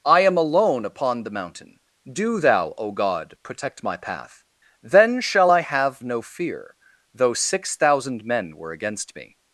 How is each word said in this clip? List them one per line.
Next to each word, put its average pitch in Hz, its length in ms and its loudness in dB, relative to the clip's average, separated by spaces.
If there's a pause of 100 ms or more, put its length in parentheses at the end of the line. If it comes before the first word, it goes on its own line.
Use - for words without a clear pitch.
I 165 160 8
am 185 160 4
alone 160 480 2
upon 120 380 -4
the 104 80 -8
mountain 90 480 -10 (320)
Do 214 280 -4
Thou, 104 380 2
O 107 140 -6
God, 95 520 -4
protect - 400 -12
my 95 140 -4
path. 76 460 -12 (380)
Then 220 380 4
shall 185 320 2
I 175 140 6
have 139 420 -2
no 120 180 -4
fear, 110 540 -10 (380)
Though 123 200 2
six - 440 -4
thousand 135 480 0
men 104 320 -6
were 82 160 -12
against 104 420 -10
me. 57 220 -18 (160)